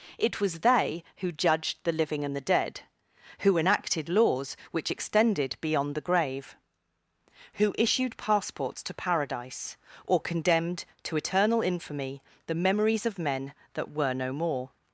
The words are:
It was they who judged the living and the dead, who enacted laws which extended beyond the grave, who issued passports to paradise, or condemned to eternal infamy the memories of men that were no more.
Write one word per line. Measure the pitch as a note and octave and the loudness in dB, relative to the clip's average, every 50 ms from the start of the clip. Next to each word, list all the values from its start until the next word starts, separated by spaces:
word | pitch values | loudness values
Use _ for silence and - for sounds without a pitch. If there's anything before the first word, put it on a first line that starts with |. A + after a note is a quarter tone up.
| - - - | -20 -20 -4
It | - - A#3 - - | -2 -2 -2 0 0
was | G3+ F#3+ E3 E3 | -2 -2 -2 2
they | E3 A#3 B3+ G#3 D3 C3 D#3 E3+ - - _ | 4 4 4 4 2 0 -4 -6 -10 -16 _
who | - - F3 | -4 -4 -4
judged | D#3+ - - E3+ D#3 D#3+ D#3+ - - _ _ | -2 2 2 2 2 2 0 -6 -8 _ _
the | E3+ | -2
living | D#3+ D#3 D#3 - D#3 D3 D3 | 0 0 0 0 0 -2 -2
and | C#3+ C#3 | -2 -4
the | C#3 | -4
dead, | C3+ - F#3 D3+ A#2 - - - - _ _ _ _ _ _ _ - - - - | 0 2 2 2 2 -2 -8 -12 -18 _ _ _ _ _ _ _ -20 -20 -16 0
who | - G3 F#3 E3 | 2 4 4 4
enacted | D#3+ F3+ G3+ - - - - E3+ C#3+ D#3 | 4 2 2 0 0 -4 -6 -4 -4 0
laws | F3 G#3 A#3 F#3+ C3 C3 C#3 - - - - - | 2 4 4 4 2 0 -2 -6 -10 -14 -16 -6
which | - E3 - - | -6 -4 -2 -4
extended | - - - - - G#3 A3+ A#3 G3+ D3 C#3 B2+ - _ | -6 -6 -6 0 2 4 4 4 2 2 0 -2 -4 _
beyond | - D#3 D#3 C#3+ C#3+ C#3+ C#3+ | -2 0 0 0 0 0 -4
the | D3+ | -4
grave, | - - F3+ F3 D#3 C3+ C3 C#3 C#3 - - _ _ _ _ _ _ _ _ _ _ _ _ _ _ _ _ - - - _ | -2 2 2 2 2 0 -4 -8 -10 -12 -20 _ _ _ _ _ _ _ _ _ _ _ _ _ _ _ _ -20 -20 -20 _
who | - G#3 G#3 - | 0 0 0 2
issued | - A#3+ G#3+ - - B3+ B3+ - | 0 0 0 2 0 -2 -4 -4
passports | - - - G#3+ G3+ - - _ - C#3 B2+ - - - | -6 0 2 2 2 2 -4 _ -6 -6 -6 -6 -8 -10
to | - F3 | -10 -10
paradise, | - - F#3 F3 D#3 C#3+ C3 C#3 A#2+ A#2+ C3 - - - - - _ _ - - - - | -6 -2 0 0 0 0 -2 -4 -8 -6 -10 -12 -12 -14 -14 -16 _ _ -20 -20 -16 0
or | - F#3+ - | 2 2 2
condemned | - - E3+ E3 D3 F3+ E3 E3 E3 F3 F3+ F3 - _ _ _ _ | 2 0 -4 0 4 4 4 4 2 0 -4 -6 -8 _ _ _ _
to | - D#3+ | -4 -4
eternal | D#3 - - - F#3+ G3+ A3 A#3 A#3 | -2 -2 0 2 2 4 4 2 2
infamy | E3+ F3+ F3+ E3+ - - D3+ C#3+ C3+ C3 C#3 C#3 _ _ _ _ _ | 2 0 -2 -2 -4 -6 -6 -6 -4 -6 -8 -10 _ _ _ _ _
the | - E3 | -4 -2
memories | E3 F3 F#3 G3 G#3 G#3+ A3 A3+ G#3+ - | 0 2 2 2 2 2 2 0 0 -2
of | A#3 G3 | -4 -4
men | - E3 D3 C3+ C3+ C3+ C#3 - _ - _ _ | -2 -2 -2 -2 -2 -6 -8 -12 _ -20 _ _
that | D#3+ - - | -8 -8 -4
were | D3+ D3+ C#3+ C3 B2+ | -2 -2 0 0 0
no | C3 C3 C3 | -2 -2 -4
more. | C3 D3 E3 E3+ D3 B2+ B2+ C3+ _ _ _ _ | -2 -2 -2 -2 -2 -4 -6 -8 _ _ _ _